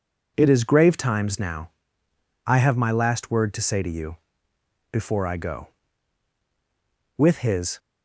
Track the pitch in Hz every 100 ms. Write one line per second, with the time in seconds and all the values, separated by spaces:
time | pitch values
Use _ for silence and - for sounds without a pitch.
0 | _ _ _ - 147 131 113 147 170 170
1 | 131 104 104 98 92 80 82 _ _ _
2 | _ _ _ _ - 127 135 123 117 113
3 | 117 120 - 113 110 107 - 101 90 82
4 | 78 80 _ _ _ _ _ _ _ 117
5 | - 104 92 87 85 65 - _ _ _
6 | _ _ _ _ _ _ _ _ _ _
7 | _ - 156 - 123 92 87 - _ _